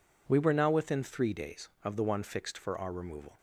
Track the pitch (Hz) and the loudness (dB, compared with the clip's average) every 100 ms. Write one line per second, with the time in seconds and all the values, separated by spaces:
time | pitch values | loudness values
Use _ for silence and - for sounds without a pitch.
0 | _ _ - 135 156 147 151 156 151 139 | _ _ 2 4 4 4 4 4 2 -2
1 | 131 - 117 85 76 87 - _ 104 104 | -2 0 0 0 -6 -10 -18 _ -4 0
2 | 107 101 104 98 - - - 90 95 90 | 0 0 -2 -6 -6 -8 -6 -4 -4 -4
3 | 87 76 71 - | -6 -10 -12 -18